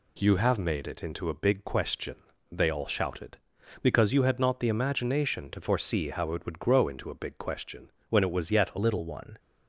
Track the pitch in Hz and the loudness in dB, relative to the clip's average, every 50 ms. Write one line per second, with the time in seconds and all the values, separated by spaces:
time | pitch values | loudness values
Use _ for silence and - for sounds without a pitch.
0 | _ _ _ - 98 104 98 90 107 123 127 104 90 85 78 73 71 73 71 - | _ _ _ 2 4 4 4 4 4 2 2 2 0 -2 -2 -2 -4 -8 -8 -6
1 | - 82 78 - 90 82 76 - - 101 104 98 _ - - 107 85 - - - | -8 -8 -6 -4 -4 -4 -4 2 2 2 2 2 _ -2 -2 0 0 0 -2 -4
2 | - 69 - - _ _ _ _ _ _ 87 87 87 80 76 73 71 - - - | -4 -10 -10 -12 _ _ _ _ _ _ -2 0 0 0 2 -2 -4 -4 -2 -2
3 | 82 69 - - - - - _ _ _ _ _ _ - - - - 131 - - | -2 -4 -4 -10 -14 -16 -16 _ _ _ _ _ _ -20 -20 0 0 2 4 4
4 | 110 104 120 139 127 131 127 120 127 127 127 _ - 117 107 110 127 139 139 - | 4 4 4 2 2 2 2 2 0 0 0 _ 0 0 0 0 0 -2 -2 -2
5 | - 120 135 147 147 - - 90 73 67 - 92 - - 101 87 - - - 98 | -2 0 0 0 0 -2 -4 -6 -8 -10 -10 -6 0 0 2 2 2 0 0 0
6 | 80 71 73 87 85 80 82 82 - - 82 - - 120 131 135 101 73 67 65 | 0 -2 -2 -2 -2 -2 -2 -4 -2 -4 -4 0 2 4 4 4 4 2 -2 -6
7 | - 78 73 - - 76 - _ - - 80 - - - - - - - _ _ | -10 -10 -8 -6 -8 -8 -8 _ -6 -6 -4 -6 -6 -10 -12 -14 -16 -20 _ _
8 | _ _ 113 104 95 90 82 90 82 90 107 107 95 - - - 104 113 104 90 | _ _ 2 2 4 4 0 0 0 2 2 2 2 2 0 0 0 2 0 0
9 | 85 82 76 - - - 104 - _ _ _ _ _ | -4 -6 -8 -10 -12 -14 -18 -20 _ _ _ _ _